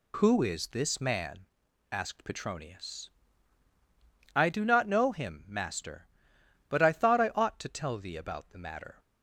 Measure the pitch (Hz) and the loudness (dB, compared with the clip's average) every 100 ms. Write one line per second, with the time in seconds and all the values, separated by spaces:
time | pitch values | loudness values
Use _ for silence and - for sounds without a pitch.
0 | _ - 208 240 113 82 - 113 151 - | _ 2 4 4 2 -2 -6 -4 -2 -2
1 | 131 104 78 85 95 _ _ _ _ 101 | -2 -2 -4 -10 -20 _ _ _ _ -6
2 | 92 - - 98 110 87 76 95 - - | -6 -10 -10 -8 -6 -8 -12 -16 -14 -14
3 | - _ _ _ _ _ _ _ _ _ | -16 _ _ _ _ _ _ _ _ _
4 | _ _ _ 139 165 208 214 240 208 202 | _ _ _ 2 2 2 4 4 4 2
5 | 262 185 113 73 98 104 85 - 78 73 | 2 0 -8 -8 -8 -6 -4 -6 -10 -14
6 | _ _ _ _ _ _ _ 147 160 160 | _ _ _ _ _ _ _ 4 4 6
7 | 226 240 226 - 220 - - - 151 113 | 4 4 2 2 0 -2 -12 -6 -6 -4
8 | 98 80 85 78 - 92 85 78 - - | -6 -8 -8 -10 -12 -14 -12 -12 -14 -20
9 | _ _ | _ _